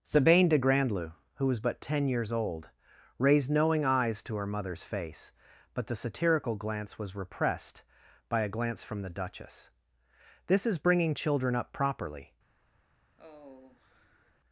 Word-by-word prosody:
Sabine 165 +5 +6
de 155 - +6
Grandlieu, 130 - +1 0.2
who 135 - -1
was 130 -3 +1
but 120 +2 -2
ten 145 -1 -1
years 120 -4 -1
old, 105 -9 -3 0.5
raised 140 +1 +5
knowing 155 0 +3
eyes 125 -4 +2
to 110 - -5
her 100 -1 -3
mother's 95 -4 -4
face, 85 -7 -7 0.4
but - - -3
the - - -4
satirical 160 -8 +1
glance 105 0 -5
was 100 -3 -6
repressed 95 -2 -3 0.4
by 115 -1 0
a 105 - -1
glance 115 +2 -3
from 100 -2 -7
the 95 - -8
Duchess. 90 +1 -9 0.8
This 195 +4 +4
is 210 -8 +1
bringing 175 0 +3
children 140 -4 0
up 120 - -3
properly. 105 - -4
120 Hz, 140 wpm, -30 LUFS, 105-145 Hz, 0.8 s, Sabine